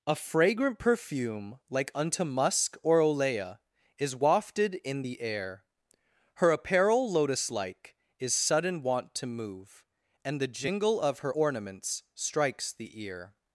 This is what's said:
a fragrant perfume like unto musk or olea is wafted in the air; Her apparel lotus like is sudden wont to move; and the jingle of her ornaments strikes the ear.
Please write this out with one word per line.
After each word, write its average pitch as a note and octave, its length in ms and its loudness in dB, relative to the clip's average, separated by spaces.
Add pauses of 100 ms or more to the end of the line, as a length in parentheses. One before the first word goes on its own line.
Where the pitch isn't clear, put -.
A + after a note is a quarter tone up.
a D3+ 80 2
fragrant G#3+ 640 2
perfume B2 800 -2 (100)
like C3+ 240 -2
unto D#3+ 320 -2
musk C#3 560 0
or E3 180 6
olea C3+ 600 0 (400)
is C#3 160 -4
wafted F#3 680 2
in C3+ 200 -4
the B2 200 -8
air; G2+ 440 -6 (720)
Her E3+ 160 6
apparel G3+ 600 2
lotus D3 400 0
like F#2+ 460 -6 (200)
is B2 160 -4
sudden E3 480 0
wont B2+ 340 -2
to - 120 -6
move; G#2 580 -10 (380)
and C#3 180 -4
the C3+ 60 2
jingle G3 540 0
of C#3+ 180 0
her C3+ 160 -4
ornaments A#2 680 -2 (120)
strikes - 600 -4
the A2 280 -12
ear. F#2 340 -10 (180)